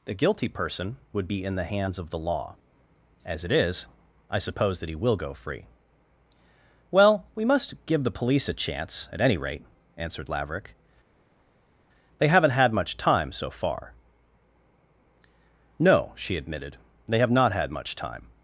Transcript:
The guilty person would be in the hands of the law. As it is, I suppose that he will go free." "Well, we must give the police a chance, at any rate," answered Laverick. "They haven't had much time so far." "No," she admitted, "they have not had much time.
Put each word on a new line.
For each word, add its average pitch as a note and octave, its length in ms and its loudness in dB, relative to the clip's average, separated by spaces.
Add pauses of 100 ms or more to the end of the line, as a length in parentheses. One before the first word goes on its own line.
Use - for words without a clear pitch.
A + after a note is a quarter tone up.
The G#2+ 100 -6
guilty D#3 320 0
person F#2 500 -6 (160)
would G2 140 -4
be G2 160 -4
in G2 120 -2
the F#2 80 -2
hands F#2+ 360 -2
of E2 100 -10
the F2 80 -6
law. D#2+ 380 -4 (680)
As E2 220 -8
it F2 60 -4
is, G2 340 0 (460)
I G#2 80 -2
suppose F#2+ 400 -2
that E2 100 -8
he D#2+ 60 -8
will G#2+ 200 0
go D2+ 200 -8
free." C2+ 320 -12 (1200)
"Well, G3+ 460 6
we A3 100 -4
must - 300 0 (100)
give D#3 180 2
the B2 140 -2
police B2+ 320 2
a E2+ 60 -4
chance, - 560 -4
at F2 100 -4
any A#2 160 4
rate," C#2 260 -6 (340)
answered D#2+ 300 -6
Laverick. D2+ 480 -6 (1400)
"They D3+ 100 4
haven't D3+ 300 6
had B2 160 6
much F#2+ 240 -2
time E2 340 2
so C2 200 -6
far." - 420 -6 (1800)
"No," D3 380 4
she - 200 -4
admitted, D2 420 -8 (300)
"they A2+ 120 2
have A#2+ 100 4
not B2 220 4
had E2 180 -2
much C#2+ 240 -8
time. A#1 340 -10 (160)